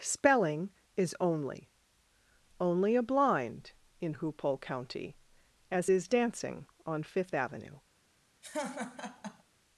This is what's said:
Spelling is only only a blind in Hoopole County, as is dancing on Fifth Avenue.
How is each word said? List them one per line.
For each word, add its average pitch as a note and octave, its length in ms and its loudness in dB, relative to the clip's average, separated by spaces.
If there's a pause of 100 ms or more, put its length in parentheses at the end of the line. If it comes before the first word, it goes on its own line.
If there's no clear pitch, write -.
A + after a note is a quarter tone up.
Spelling F#3+ 680 2 (240)
is F#3 220 0
only D#3+ 500 0 (880)
only F3+ 360 4
a B3 80 4
blind G3+ 720 2 (260)
in D#3+ 160 -2
Hoopole D3+ 420 -2
County, - 580 -8 (540)
as F3+ 220 2
is F#3 180 4
dancing A3+ 600 -2 (180)
on D#3 180 -4
Fifth F#3 320 -4
Avenue. C#3 460 -4 (2000)